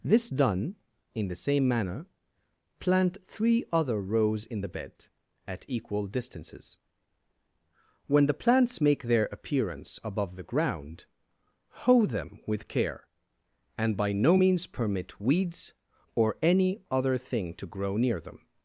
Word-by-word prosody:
This 235 +2 +4
done, 130 - 0 0.4
in 110 -4 -2
the 90 - -5
same 140 +7 +2
manner 120 - -1 0.7
plant 185 0 +2
three 230 +2 +2
other 140 -11 +1
rows 110 +1 +1
in 110 -3 -6
the 100 - -5
bed, - - -11 0.4
at 95 -1 -8
equal 110 -5 -3
distances. 100 -7 -7 1.3
When 145 0 +6
the 145 - +2
plants 245 - +3
make 145 -2 +3
their 115 -2 +3
appearance - - -3
above 100 -4 -4
the 90 - -11
ground, 100 - -2 0.8
hoe 250 -2 +7
them 105 - -5
with 105 -1 -3
care, - - -2 0.7
and 110 -2 0
by 100 -1 0
no 135 - +5
means 185 -1 +4
permit 100 -6 -4
weeds, 170 - 0 0.4
or 110 -2 +2
any 185 +3 +3
other 130 0 +2
thing 115 -9 -4
to 95 - -10
grow 100 +2 -4
near 115 -5 +1
them. - - -16
120 Hz, 140 wpm, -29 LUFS, 100-165 Hz, 1.3 s, hoe